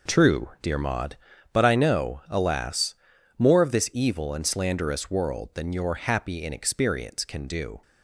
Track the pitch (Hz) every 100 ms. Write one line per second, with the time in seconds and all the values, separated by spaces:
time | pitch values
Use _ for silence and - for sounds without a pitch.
0 | - - 151 69 - - 85 73 69 64
1 | 69 - _ - _ 113 117 117 151 98
2 | 64 65 - 98 90 71 62 - - -
3 | _ _ _ - 123 175 156 117 - 120
4 | 127 87 73 76 80 95 92 90 80 69
5 | - 95 82 58 55 - 82 90 87 82
6 | - 110 - 85 80 67 - - 127 69
7 | 58 - - 80 69 82 64 - _ _